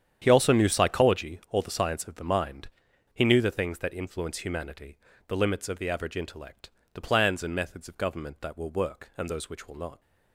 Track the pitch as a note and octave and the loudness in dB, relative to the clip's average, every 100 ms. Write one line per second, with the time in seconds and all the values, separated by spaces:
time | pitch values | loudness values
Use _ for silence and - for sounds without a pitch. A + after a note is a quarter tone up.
0 | _ _ - B2+ - A#2+ G#2 - F2+ - | _ _ 6 6 8 6 4 4 2 6
1 | C3 F#2+ D#2 F2 _ G#2 - - F2 E2 | 4 4 -4 -12 _ -2 -2 -2 -2 -2
2 | - D#2 E2 F#2+ D2 C#2 - _ _ _ | -8 -10 0 0 0 -10 -18 _ _ _
3 | _ - A#2 A#2+ A2 - F2+ E2+ F2+ F2+ | _ 2 6 6 4 -2 -4 -4 -6 -6
4 | F#2 - E2 - F#2 F2 D2 - C#2+ - | -8 -6 -6 -6 -6 -6 -8 -14 -18 -20
5 | _ _ _ F#2+ G2+ F#2 - F2+ F2+ F2 | _ _ _ 0 0 0 -6 -6 -4 -4
6 | E2 F#2 E2 D#2+ C#2 _ - _ _ - | -4 -6 -8 -12 -16 _ -20 _ _ -16
7 | - A2+ G#2 F#2 E2+ F2 F2 F2 - - | 0 2 4 0 -4 -4 -6 -10 -18 -6
8 | F#2+ E2 D2 C#2+ D#2 D2+ E2 E2+ F2+ - | -6 -4 -12 -10 -12 -8 -6 -2 -4 -6
9 | - - F2 D#2+ - E2 - C#2+ E2 C#2+ | -18 -10 -6 -6 -8 -14 -14 -12 -12 -12
10 | _ _ _ | _ _ _